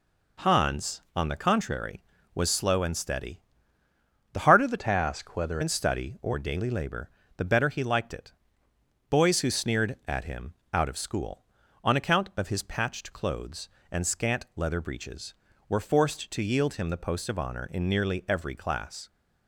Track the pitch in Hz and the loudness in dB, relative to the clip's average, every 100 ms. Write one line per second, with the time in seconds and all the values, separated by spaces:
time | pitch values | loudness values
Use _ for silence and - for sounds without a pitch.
0 | _ _ _ - 185 160 71 69 - - | _ _ _ -2 4 6 4 0 -6 -10
1 | _ 90 78 73 - 220 - 65 55 53 | _ -2 -2 0 2 2 0 -4 -6 -12
2 | _ _ _ - 90 - 98 92 87 82 | _ _ _ -2 0 2 2 2 2 -2
3 | - 67 60 - _ _ _ _ _ _ | -4 -6 -6 -14 _ _ _ _ _ _
4 | _ _ _ 98 147 196 269 240 - 95 | _ _ _ 0 8 8 6 -2 2 2
5 | 78 69 - - 82 80 80 - 80 64 | 2 -2 -8 -4 -2 -2 -2 0 0 0
6 | 64 - 110 76 71 80 120 113 69 62 | -4 -6 -4 -4 -2 -2 -2 -2 -2 -6
7 | 67 _ _ - 90 117 143 143 123 117 | -10 _ _ -6 2 4 4 0 0 0
8 | 113 - - _ _ _ _ _ _ _ | 0 -12 -14 _ _ _ _ _ _ _
9 | _ 143 175 175 135 - - 113 110 135 | _ 4 6 4 0 0 0 2 0 -2
10 | - 69 76 62 65 - _ 87 73 - | -4 -4 -4 -8 -10 -16 _ 0 0 -2
11 | - 101 58 - _ _ _ _ - 135 | -6 -4 -6 -10 _ _ _ _ 0 2
12 | - 175 196 - 95 98 - - 113 - | 4 2 2 -4 -2 -4 -4 -4 -4 -6
13 | - - 101 60 60 - - _ _ 87 | -14 -4 -4 -4 -8 -12 -16 _ _ -4
14 | 85 - 117 120 - - 82 85 80 62 | -2 -2 -2 -2 -6 -4 -2 0 -4 -8
15 | - - - - _ _ _ 104 - 147 | -10 -12 -14 -16 _ _ _ -2 4 4
16 | 151 - - - 104 131 143 - 85 82 | 4 0 -8 -4 0 2 0 -2 -4 -2
17 | - 87 - 95 64 62 60 90 90 101 | -2 -4 -2 -4 -4 -6 -6 -2 2 2
18 | 98 90 - 95 78 64 - 67 53 - | 2 -2 -2 -2 -2 -6 -4 -4 -4 -14
19 | - _ _ _ | -18 _ _ _